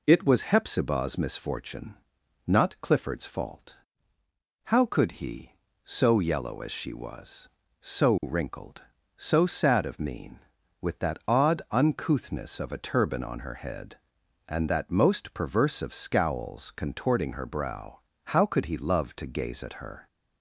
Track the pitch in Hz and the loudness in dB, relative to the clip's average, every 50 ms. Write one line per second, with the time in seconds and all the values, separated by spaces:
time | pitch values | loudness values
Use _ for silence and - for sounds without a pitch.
0 | _ - 160 - - 147 131 117 - - 196 220 - - - - 73 65 73 65 | _ 8 6 6 8 4 4 4 4 4 2 2 4 2 -2 -2 0 0 0 0
1 | 65 67 - - 78 69 - - - 73 65 57 - - - 57 - - - _ | 0 -2 -2 -2 -2 -2 -2 -6 -6 -6 -6 -6 -6 -10 -10 -10 -10 -12 -14 _
2 | _ _ _ _ _ _ _ _ _ - 92 107 143 - - _ - - 156 127 | _ _ _ _ _ _ _ _ _ 2 4 4 4 2 -2 _ 2 2 2 2
3 | - - 62 - - - - - 65 - - - _ - - _ _ _ _ _ | 2 -6 -6 -6 -8 -8 -6 -6 -6 -6 -10 -16 _ -20 -20 _ _ _ _ _
4 | _ _ _ _ _ _ _ _ _ _ _ _ _ - 220 247 254 - - 160 | _ _ _ _ _ _ _ _ _ _ _ _ _ 2 4 4 4 4 4 2
5 | 120 82 - - - 62 57 58 - - _ _ _ _ _ _ _ - - - | 2 2 0 -6 -6 -6 -6 -8 -12 -18 _ _ _ _ _ _ _ -8 -2 2
6 | 131 117 117 107 87 82 78 71 62 58 53 52 55 55 - - - - 55 57 | 4 6 6 6 4 2 0 0 -2 -6 -8 -8 -10 -10 -8 -8 -8 -8 -8 -8
7 | 60 57 55 - - - - - - _ _ _ _ _ _ _ - - - - | -10 -10 -12 -14 -16 -16 -16 -16 -18 _ _ _ _ _ _ _ -12 -8 0 2
8 | 156 127 110 87 - 64 69 85 76 64 - - 50 - _ - - _ _ _ | 4 4 4 4 2 0 0 0 -2 -2 -6 -12 -14 -16 _ -20 -20 _ _ _
9 | _ _ _ _ - - - 156 175 180 - - - 143 123 107 73 69 64 - | _ _ _ _ -2 2 4 4 4 4 0 2 4 4 4 4 2 0 -4 -4
10 | 76 73 62 53 50 50 50 - _ _ _ _ _ _ _ _ - 87 - _ | -4 -4 -4 -6 -12 -16 -16 -20 _ _ _ _ _ _ _ _ -4 -4 -2 _
11 | - 80 78 - _ - 117 131 143 156 170 151 - _ - 117 139 156 139 - | -2 -2 -2 -4 _ 0 2 4 4 2 2 -2 -4 _ 2 4 4 4 2 0
12 | - - 151 123 - - - 64 53 - - - 71 65 73 71 - - - 127 | 0 0 0 0 0 -4 -8 -6 -6 -8 -8 -8 -6 -6 -6 -8 -8 -2 0 0
13 | 110 78 67 62 62 57 58 58 60 65 58 - - 65 53 50 50 - - _ | 2 2 0 -4 -4 -6 -8 -8 -8 -10 -10 -8 -8 -10 -8 -10 -12 -16 -18 _
14 | _ _ _ _ _ _ _ _ _ - 80 82 80 - 90 78 - - 85 95 | _ _ _ _ _ _ _ _ _ -4 -2 0 0 2 0 -2 -2 0 2 4
15 | 123 180 202 - - - _ - 80 69 71 107 131 151 - - 76 69 - - | 4 4 4 0 -8 -10 _ -6 -6 0 2 2 2 2 0 -4 -6 -6 -6 -10
16 | - - - 104 85 80 67 60 57 - 50 - - - _ - - 73 69 - | -6 0 0 2 2 2 -2 -4 -6 -8 -10 -12 -14 -14 _ -6 -6 -6 -6 -2
17 | - 127 123 110 82 67 57 65 65 60 - 76 69 65 53 50 52 53 - _ | 0 0 0 2 0 -4 -4 -8 -8 -6 -4 -4 -4 -4 -6 -8 -12 -14 -16 _
18 | _ _ _ _ _ - - 156 202 - - 135 95 78 82 67 64 80 92 82 | _ _ _ _ _ 0 2 2 2 4 2 -2 0 0 -4 -4 0 0 2 2
19 | 78 - - - 80 67 67 71 62 60 60 - 62 - - - - 52 50 - | 0 -2 -8 -10 -10 -6 -4 -4 -4 -4 -6 -8 -10 -10 -10 -10 -12 -12 -12 -14
20 | - _ _ _ _ _ _ _ | -18 _ _ _ _ _ _ _